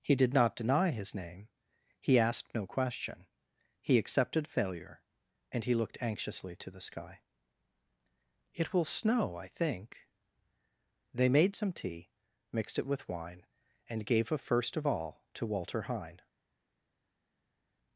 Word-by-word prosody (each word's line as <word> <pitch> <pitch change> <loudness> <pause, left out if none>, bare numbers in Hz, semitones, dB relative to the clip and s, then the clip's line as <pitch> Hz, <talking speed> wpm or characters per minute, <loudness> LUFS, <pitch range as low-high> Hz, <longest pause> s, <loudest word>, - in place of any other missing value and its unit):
He 140 - +4
did 130 -1 +3
not 120 -6 +5
deny 140 +10 +2
his 105 -7 0
name, 95 +2 -10 0.5
he 130 - +5
asked 115 +1 +2
no 110 -4 -2
question, 130 +4 -4 0.5
he - - +5
accepted 155 -2 +2
failure 95 - -4 0.5
and 115 -2 -2
he 125 - +2
looked 115 +1 -2
anxiously 105 -5 0
to 95 - -10
the 95 0 -13
sky. - - -3 1.3
"It 165 +3 -3
will 175 -3 +3
snow, 220 - +2
I 85 +2 -10
think." 115 - -5 1.1
They 125 +1 +4
made 155 +10 +5
some 205 -2 +1
tea, 85 - -8 0.4
mixed 110 -1 0
it - - 0
with 140 0 -3
wine 90 +1 -8 0.4
and 110 -3 -5
gave 115 +3 +2
a 155 - +2
first 120 0 0
of 155 -1 -3
all 80 - -3
to - - -4
Walter 100 -5 -3
Hine. - - -7
115 Hz, 140 wpm, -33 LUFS, 95-140 Hz, 1.3 s, not